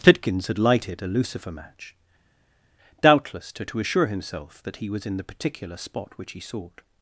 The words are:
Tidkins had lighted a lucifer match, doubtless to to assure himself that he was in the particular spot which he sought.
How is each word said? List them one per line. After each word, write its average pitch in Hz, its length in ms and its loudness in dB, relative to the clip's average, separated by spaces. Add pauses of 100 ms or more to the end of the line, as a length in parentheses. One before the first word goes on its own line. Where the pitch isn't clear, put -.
Tidkins 107 460 6
had 104 100 -2
lighted 110 460 2
a 95 40 -6
lucifer 95 440 -4
match, - 440 -16 (1040)
doubtless 147 500 6
to - 140 -10
to - 160 -4
assure 156 260 2
himself 87 560 -8
that - 140 -10
he 104 120 -8
was 101 160 -6
in 98 120 -4
the 98 80 -6
particular 95 520 -8
spot - 400 -10
which - 160 -12
he 92 80 -14
sought. 90 420 -12 (180)